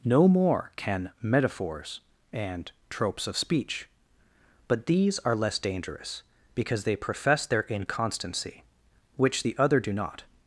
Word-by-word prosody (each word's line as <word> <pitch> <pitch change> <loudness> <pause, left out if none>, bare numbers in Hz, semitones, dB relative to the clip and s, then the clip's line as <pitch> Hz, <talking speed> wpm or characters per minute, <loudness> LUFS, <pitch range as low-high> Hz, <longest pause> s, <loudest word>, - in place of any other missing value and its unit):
No 130 +9 +7
more 185 -3 +4
can 95 -2 -3
Metaphors, 110 - 0 0.3
and 90 -6 -6 0.2
Tropes - - -2
of - - -5
speech: - - -1 0.8
but 120 -1 0
these 195 +4 +4
are 115 -1 +1
less 110 -1 0
dangerous, 95 -4 -6 0.3
because 105 -4 -2
they 105 -2 +1
profess 145 +8 +1
their 110 - +1
inconstancy; 105 0 -4 0.5
which 130 0 +3
the 115 - -2
other 140 0 +6
do 105 - -4
not. 105 +1 -5
115 Hz, 130 wpm, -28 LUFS, 100-140 Hz, 0.8 s, No